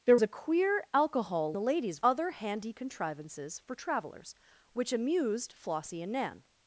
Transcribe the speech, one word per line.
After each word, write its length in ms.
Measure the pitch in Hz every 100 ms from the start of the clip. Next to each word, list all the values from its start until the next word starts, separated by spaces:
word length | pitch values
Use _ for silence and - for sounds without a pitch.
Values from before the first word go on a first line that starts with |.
There 120 | - 240
a 80 | 214
queer 560 | - - 330 392 403 -
alcohol 640 | 277 302 254 185 175 156
the 80 | 175
ladies 400 | 226 330 226 156
other 300 | 247 262 349
handy 420 | 302 214 208 220
contrivances 840 | 220 262 - 165 147 156 - 147 -
for 160 | - 254
travelers, 580 | 339 262 156 - - - _ _ _
which 180 | 233 247
amused 640 | 240 247 359 254 220 -
Flossie 480 | - - 156 156 170
and 100 | 175
Nan. 320 | 262 196 - _ _